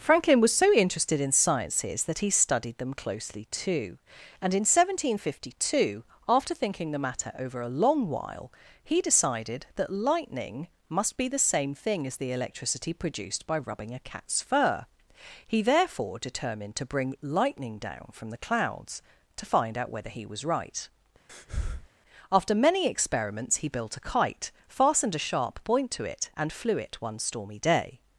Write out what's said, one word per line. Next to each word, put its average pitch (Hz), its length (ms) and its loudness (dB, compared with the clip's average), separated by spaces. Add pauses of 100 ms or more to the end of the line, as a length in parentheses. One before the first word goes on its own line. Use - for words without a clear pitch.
Franklin 311 400 8
was 233 100 6
so 403 220 6
interested 185 480 4
in 139 100 2
sciences 110 720 2
that 160 140 -4
he 202 120 0
studied 120 480 2
them 127 120 -4
closely, 107 600 -8
too; 123 480 -4 (420)
and 190 100 0
in 196 140 2
seventeen 339 540 4
fifty - 460 -6
two, 120 380 2 (240)
after 269 280 4
thinking 185 340 -4
the 151 80 -2
matter 131 400 -4
over 127 240 -6
a 120 80 -4
long 220 400 4
while, - 420 -6 (320)
he 330 160 2
decided 127 760 0
that - 180 -2
lightning 196 720 -2 (240)
must 190 280 -2
be 254 100 0
the 262 100 -4
same 143 380 0
thing 185 320 -2
as 131 80 -8
the 127 160 -4
electricity 127 600 -4
produced - 520 -6
by 160 140 -2
rubbing 110 340 -8
a 127 60 -10
cat's - 420 -6
fur. 247 460 2 (580)
He 220 160 0
therefore 214 560 2
determined 110 600 -6
to 135 80 -4
bring 135 360 -2
lightning 147 560 -2
down 98 340 -10
from 110 200 -12
the 117 100 -12
clouds, - 640 -4 (340)
to - 80 -14
find 113 320 2
out 123 140 -4
whether 110 180 -8
he 110 160 -10
was 104 180 -10
right. 147 460 -4 (1400)
After 196 220 4
many 320 340 4
experiments, 110 720 -2
he 151 100 -4
built 117 300 -6
a - 100 -10
kite, - 440 0 (160)
fastened 269 480 4
a - 100 -2
sharp - 380 -2
point 247 260 2
to - 160 -4
it, - 320 -6
and 156 160 -2
flew 214 240 -2
it - 240 -8
one 110 160 -6
stormy 107 400 -6
day. 127 440 0 (180)